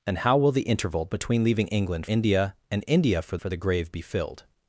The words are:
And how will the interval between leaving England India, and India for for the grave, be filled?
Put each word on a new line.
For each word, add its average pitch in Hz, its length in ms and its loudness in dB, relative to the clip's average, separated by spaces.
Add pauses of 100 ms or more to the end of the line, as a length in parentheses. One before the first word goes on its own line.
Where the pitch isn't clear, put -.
And 95 140 -4
how 127 180 2
will 143 140 4
the 131 100 0
interval 82 440 -2
between 117 380 -2
leaving 110 240 2
England 90 380 -2
India, 101 480 2 (160)
and 104 160 -2
India 131 360 2
for - 140 -6
for 90 140 -6
the 92 100 -4
grave, 87 340 0
be 85 100 -8
filled? - 440 -6 (240)